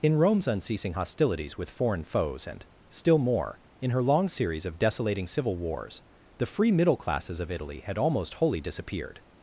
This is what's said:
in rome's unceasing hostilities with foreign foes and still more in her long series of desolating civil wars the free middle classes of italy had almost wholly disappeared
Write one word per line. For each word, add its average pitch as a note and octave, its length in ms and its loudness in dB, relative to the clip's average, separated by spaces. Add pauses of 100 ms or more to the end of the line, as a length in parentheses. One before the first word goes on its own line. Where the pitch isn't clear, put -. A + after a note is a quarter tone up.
in D#3 140 4
rome's F#3+ 320 4
unceasing G2+ 460 0
hostilities F2 640 0
with F2 120 -6
foreign G2+ 360 0
foes D2+ 420 -2
and - 180 -12 (240)
still D#3+ 300 4
more A#2+ 400 0 (220)
in C3 100 -2
her B2+ 100 2
long D3+ 280 4
series E2 360 -2
of E2 140 -6
desolating G#2 480 0
civil A#2+ 300 0
wars D#2+ 460 -8 (340)
the A#2+ 100 -2
free A3+ 240 2
middle F3 240 4
classes E2 460 -4
of E2+ 100 -4
italy D2+ 300 -8
had G2+ 180 -6
almost B2 360 0
wholly A#2 260 0
disappeared - 600 -6 (220)